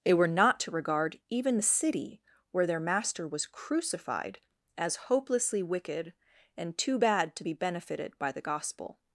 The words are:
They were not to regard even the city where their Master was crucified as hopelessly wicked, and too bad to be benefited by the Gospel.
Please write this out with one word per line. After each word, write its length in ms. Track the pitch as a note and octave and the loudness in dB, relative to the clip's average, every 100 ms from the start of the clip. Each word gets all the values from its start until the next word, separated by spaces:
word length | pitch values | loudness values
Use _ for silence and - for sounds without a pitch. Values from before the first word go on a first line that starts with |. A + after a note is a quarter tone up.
They 100 | - | 6
were 140 | F3 E3+ | 6 6
not 320 | E3 A3+ - | 6 4 4
to 100 | - | -4
regard 480 | E3 D#3 D3+ D#3+ - _ | -4 -2 0 -2 -4 _
even 280 | A#3+ C4 A3+ | -2 2 2
the 60 | |
city 600 | G#3 - D#4+ E3+ - - _ _ _ | 2 2 2 0 -6 -12 _ _ _
where 140 | F3+ F3 | 0 2
their 140 | E3 | 0
Master 480 | E3 F#3+ A3+ - D#3+ | 0 0 -2 -6 -6
was 180 | D3 - | -6 -8
crucified 920 | - - D#4+ E4 E3 - B2 - - _ _ _ - | -10 -2 -2 -2 -6 -4 -4 -6 -12 _ _ _ -4
as 180 | E3 - | -4 -4
hopelessly 680 | - C4 C4 B3 - G#3 | 0 0 2 0 0 -2
wicked, 520 | F3 F3+ E3+ D3+ E3 _ _ _ _ - | -2 -2 -2 -8 -8 _ _ _ _ -8
and 220 | E3+ E3+ | -6 -4
too 200 | - C4 | -2 4
bad 380 | A3+ G3+ E3 - | 4 4 0 -2
to 80 | |
be 120 | E3+ | -6
benefited 600 | D#3+ F3+ F3 - D3+ D3 _ | -2 -2 -4 -6 -6 -6 _
by 120 | C#3 | -4
the 120 | C3+ | -4
Gospel. 580 | D#3 D3+ - - F2+ - _ | -4 -4 -6 -8 -14 -14 _